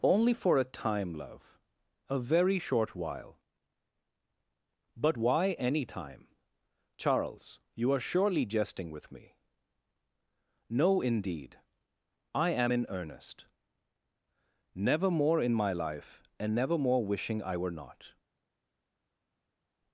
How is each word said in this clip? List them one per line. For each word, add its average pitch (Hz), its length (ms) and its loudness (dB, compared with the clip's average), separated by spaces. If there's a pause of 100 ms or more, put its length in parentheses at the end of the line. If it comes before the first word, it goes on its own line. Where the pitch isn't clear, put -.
"Only 214 300 4
for 175 240 4
a 131 60 4
time, 104 500 -2
love; - 460 -12 (500)
a 139 80 0
very 170 400 2
short 120 400 0
while." 78 440 -8 (1600)
"But 131 220 0
why 147 380 2
any 135 320 -2
time? 73 420 -12 (720)
Charles; 101 640 -2 (140)
you 120 180 0
are 139 80 2
surely 175 460 2
jesting 101 460 -2
with 76 200 -12
me?" - 260 -18 (1300)
"No, 165 320 4
indeed. 95 580 -2 (760)
I 165 160 2
am 123 220 2
in 120 180 0
earnest. 85 580 -8 (1300)
Never 147 360 2
more 160 300 2
in 120 140 2
my 104 180 2
life, 78 500 -6 (160)
and 107 160 -2
never 139 220 0
more 127 280 0
wishing 104 360 -2
I 90 160 -4
were 90 140 -2
not. 73 440 -14 (1800)